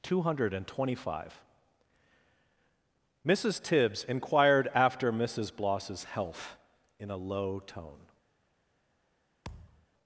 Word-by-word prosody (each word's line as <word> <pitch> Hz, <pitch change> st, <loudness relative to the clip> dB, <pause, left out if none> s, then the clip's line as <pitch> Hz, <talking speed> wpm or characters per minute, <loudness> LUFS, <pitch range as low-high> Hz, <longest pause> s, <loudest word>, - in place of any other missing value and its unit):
Two 185 Hz, 0 st, 0 dB
hundred 115 Hz, -, -1 dB
twenty 130 Hz, -2 st, -4 dB
five -, -, -11 dB, 1.8 s
Missus 190 Hz, +4 st, +2 dB
Tibbs 115 Hz, -, +2 dB
inquired 140 Hz, +2 st, +5 dB
after 130 Hz, -1 st, +4 dB
Missus 115 Hz, -2 st, -3 dB
Bloss's 100 Hz, -2 st, -4 dB
health -, -, -8 dB, 0.4 s
in 100 Hz, -1 st, -10 dB
a 100 Hz, -, -6 dB
low 95 Hz, +1 st, -5 dB
tone. 80 Hz, -6 st, -17 dB
115 Hz, 90 wpm, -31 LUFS, 100-135 Hz, 1.8 s, inquired